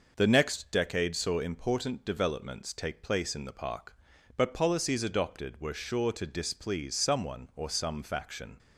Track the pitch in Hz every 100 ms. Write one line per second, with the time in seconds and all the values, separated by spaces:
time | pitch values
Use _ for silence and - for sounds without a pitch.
0 | _ - 104 127 147 - - 92 87 90
1 | 87 85 - 85 80 82 120 123 127 120
2 | - 90 90 73 65 60 - - 80 -
3 | - 101 82 73 65 - 71 57 - -
4 | - - _ - 127 - 165 170 - 127
5 | 110 98 82 - 67 - 76 76 - 120
6 | 120 107 80 87 82 - 110 92 67 -
7 | - 139 80 64 64 - 78 - 85 76
8 | 71 76 - - 57 - _